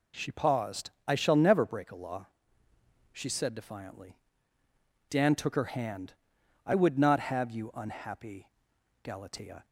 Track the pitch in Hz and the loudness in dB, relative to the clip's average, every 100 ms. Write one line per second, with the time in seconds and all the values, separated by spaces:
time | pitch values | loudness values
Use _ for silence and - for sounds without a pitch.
0 | _ - - - 156 135 101 104 - _ | _ -10 -10 0 2 2 -2 -8 -14 _
1 | - 139 - 151 165 196 107 110 90 92 | -4 0 4 6 8 6 2 -4 -12 -14
2 | 87 92 95 _ _ _ _ _ _ _ | -10 -10 -12 _ _ _ _ _ _ _
3 | _ - 131 - 135 110 - 104 95 98 | _ -10 -6 -4 -4 -6 -12 -14 -14 -16
4 | 92 _ _ _ _ _ _ _ _ _ | -20 _ _ _ _ _ _ _ _ _
5 | _ 143 147 147 147 147 120 127 117 98 | _ 4 4 4 0 -2 -4 -6 -6 -8
6 | 92 _ _ _ _ _ - 190 175 135 | -12 _ _ _ _ _ -2 4 4 6
7 | 147 143 - 127 123 113 110 - 110 - | 4 4 2 -2 -2 -6 -8 -10 -10 -10
8 | 110 101 113 98 - _ _ _ _ _ | -12 -12 -12 -16 -18 _ _ _ _ _
9 | - 98 101 - 98 90 _ | -12 -10 -12 -14 -14 -16 _